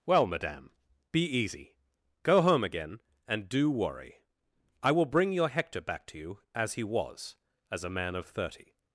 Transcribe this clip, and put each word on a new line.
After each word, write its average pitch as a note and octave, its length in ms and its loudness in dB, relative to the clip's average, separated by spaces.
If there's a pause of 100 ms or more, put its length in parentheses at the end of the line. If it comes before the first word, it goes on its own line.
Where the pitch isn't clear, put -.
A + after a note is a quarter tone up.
Well, E3 200 6
madame, D2+ 460 -6 (400)
be E3 140 2
easy, G#2+ 520 -4 (460)
go F3+ 180 6
home E3 220 4
again, F2 380 -6 (260)
and G#2+ 200 -4
do C#3 220 2
worry. C#2+ 520 -4 (600)
I C3+ 100 4
will E3 140 4
bring E3 260 2
your E3+ 180 0
Hector B2+ 320 -4
back - 260 -8
to - 100 -16
you E2 220 -10 (160)
as A2+ 180 -2
he A#2+ 100 -4
was G#2 540 -4 (340)
as F2+ 140 -6
a F2+ 60 -4
man F2+ 240 -4
of F2+ 120 -6
thirty." - 480 -8 (200)